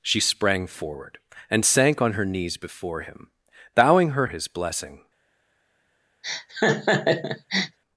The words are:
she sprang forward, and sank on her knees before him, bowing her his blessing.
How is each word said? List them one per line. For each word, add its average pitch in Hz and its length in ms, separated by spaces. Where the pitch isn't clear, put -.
she - 180
sprang 95 460
forward, 76 540
and 110 140
sank 139 380
on 113 120
her 101 120
knees 92 320
before 85 460
him, - 300
bowing 160 360
her 135 180
his 82 180
blessing. 80 580